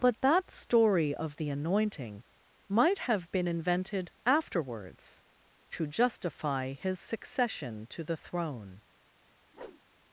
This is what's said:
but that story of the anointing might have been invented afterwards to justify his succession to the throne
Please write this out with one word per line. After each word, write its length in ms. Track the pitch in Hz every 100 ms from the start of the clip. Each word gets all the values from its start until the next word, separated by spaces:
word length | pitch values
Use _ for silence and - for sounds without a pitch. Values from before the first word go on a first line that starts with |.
but 180 | 247 226
that 280 | 262 349 -
story 640 | - - 233 220 185 151
of 240 | - 156 147
the 140 | 151
anointing 720 | 143 156 202 214 - 117 104 - _ _ _ _
might 300 | 202 302 392
have 240 | - 208 170
been 180 | 185 175
invented 600 | 170 160 180 185 196 180 _
afterwards 960 | 233 302 - 180 135 113 92 - - - _ _ _ _ _
to 160 | -
justify 880 | 151 175 240 - 165 - 147 135 131
his 260 | 135 190 185
succession 840 | - 220 - - 220 - 131 107 110
to 120 | -
the 140 | 156 165
throne 640 | - 175 165 123 98 92 _ _ _ _ _ _ _ - - - _ _ _